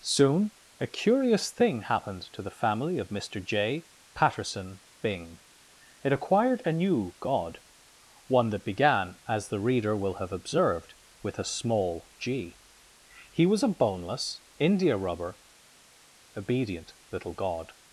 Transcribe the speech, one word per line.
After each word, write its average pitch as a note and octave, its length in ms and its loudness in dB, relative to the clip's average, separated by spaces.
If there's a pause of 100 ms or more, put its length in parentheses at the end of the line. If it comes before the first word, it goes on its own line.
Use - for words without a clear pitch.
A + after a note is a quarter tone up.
Soon D3+ 460 4 (300)
a A#2+ 80 -2
curious A#3+ 640 2
thing D#3+ 320 0
happened G2+ 400 -2
to - 180 -12
the F#2+ 160 -8
family A#2+ 400 0
of G#2+ 140 -4
Mister G#2 280 -6
J. G#2+ 460 -2 (300)
Patterson G2 640 -2 (240)
Bing. F2 340 -4 (680)
It C#3 80 2
acquired A3 520 2
a E3+ 80 0
new D#3+ 480 0
god F2 400 -4 (680)
one A#2+ 240 4
that G2+ 120 -4
began, G2+ 540 0 (100)
as A2 220 -2
the G#2+ 100 -4
reader G#2+ 380 0
will G2 180 -2
have F#2 160 -6
observed, G2 640 -2 (260)
with - 160 -6
a G2 60 -4
small F#2+ 760 -2
"g." A#2+ 420 -6 (720)
He - 160 4
was G3+ 160 4
a C#4 60 2
boneless, G2+ 760 -2 (140)
India F3 400 4
rubber, F2 440 -4 (960)
obedient G#2 560 -4 (180)
little F2+ 220 -8
god. E2+ 400 -6 (200)